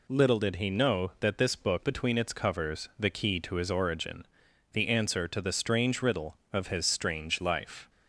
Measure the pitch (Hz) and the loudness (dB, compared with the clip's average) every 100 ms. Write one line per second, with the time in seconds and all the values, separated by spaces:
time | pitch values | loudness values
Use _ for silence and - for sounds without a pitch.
0 | - 135 131 113 104 90 101 98 135 95 | -2 4 6 6 2 0 -2 2 2 2
1 | 92 - 110 - 127 - 104 90 - 127 | -2 0 0 2 0 0 0 0 0 -2
2 | 123 117 113 - 107 87 78 78 - - | 0 0 -2 0 -2 0 -4 -6 -10 -2
3 | 104 - 110 90 - 87 90 92 92 82 | -2 0 -2 -2 -2 -4 0 0 0 -2
4 | - 82 - _ _ _ _ 110 104 117 | -6 -10 -18 _ _ _ _ -4 0 0
5 | 107 92 85 107 92 - - 117 123 123 | 0 -2 -2 -4 -4 -4 0 2 2 2
6 | 127 95 76 - _ 101 92 90 - - | 0 -2 -6 -14 _ -4 -2 -2 -2 0
7 | 98 78 80 - 87 80 - - - _ | -2 -4 -4 -2 0 -2 -4 -16 -18 _